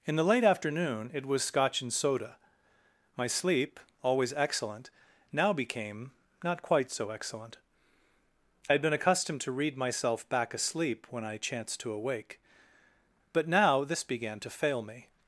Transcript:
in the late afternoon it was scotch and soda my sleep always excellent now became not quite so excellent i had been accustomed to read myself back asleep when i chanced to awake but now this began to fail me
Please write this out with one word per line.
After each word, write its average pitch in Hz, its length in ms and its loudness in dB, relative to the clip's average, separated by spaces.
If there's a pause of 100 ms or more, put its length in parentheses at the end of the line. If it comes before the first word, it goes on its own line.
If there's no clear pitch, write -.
in 151 100 -2
the 160 80 4
late 226 200 4
afternoon 151 680 2
it 135 140 -6
was 135 160 2
scotch 135 380 2
and 120 120 -6
soda 135 440 -2 (760)
my 123 120 -2
sleep 151 520 0 (220)
always 131 320 2
excellent 127 560 -2 (420)
now 175 220 2
became 113 580 -6 (320)
not 175 200 -2
quite 139 260 4
so 107 220 -4
excellent 110 460 -10 (1080)
i 143 60 6
had 143 100 6
been 151 120 2
accustomed 160 480 2
to 139 100 -4
read 135 260 -2
myself 123 520 0
back 120 260 0
asleep 143 560 -4
when 117 140 -6
i 107 120 -8
chanced - 440 -6
to 117 100 -6
awake 110 500 -6 (920)
but 165 160 2
now 165 340 6
this 151 220 -4
began 113 360 -4
to 120 80 -10
fail 131 340 -2
me 110 260 -16 (180)